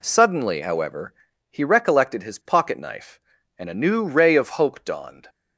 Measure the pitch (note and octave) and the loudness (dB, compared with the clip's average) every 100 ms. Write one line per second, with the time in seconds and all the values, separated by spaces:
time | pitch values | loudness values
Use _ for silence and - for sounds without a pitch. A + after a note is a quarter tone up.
0 | - - A3+ F3 A2+ D#2 E2+ E2 D#2 C#2 | 0 4 4 2 -2 -2 -2 -2 -4 -8
1 | F#2 _ _ _ _ - C#3+ A3+ - C#3+ | -12 _ _ _ _ -6 0 2 4 2
2 | C3 A2+ G#2+ - - F3 - - C#2+ G#1+ | 2 -4 -10 -14 0 0 0 -8 -10 -14
3 | - _ _ _ _ - F2 F#2 E3 A3+ | -18 _ _ _ _ -16 -12 -2 0 0
4 | G3+ C#3+ E3 D#3 B2+ - C#3+ - - D2+ | 0 4 6 4 0 -2 -2 -2 -10 -10
5 | C2+ C2+ - _ _ | -12 -20 -20 _ _